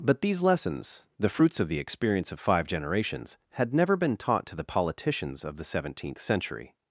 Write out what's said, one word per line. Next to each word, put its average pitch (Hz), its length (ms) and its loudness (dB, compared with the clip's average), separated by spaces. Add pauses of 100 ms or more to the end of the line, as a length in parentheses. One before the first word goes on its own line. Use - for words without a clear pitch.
But 135 180 4
these 196 200 2
lessons, 95 640 0 (160)
the 101 100 4
fruits 156 300 4
of 90 80 2
the 78 100 -2
experience 95 540 0
of 80 80 -10
five 87 260 4
generations, 78 720 -4 (140)
had 120 200 -2
never 175 240 4
been 160 220 0
taught - 300 0
to - 80 -12
the 76 80 -6
politicians 82 840 -2
of 76 120 -8
the 80 60 -10
seventeenth 73 560 -6
century. 67 540 -4 (160)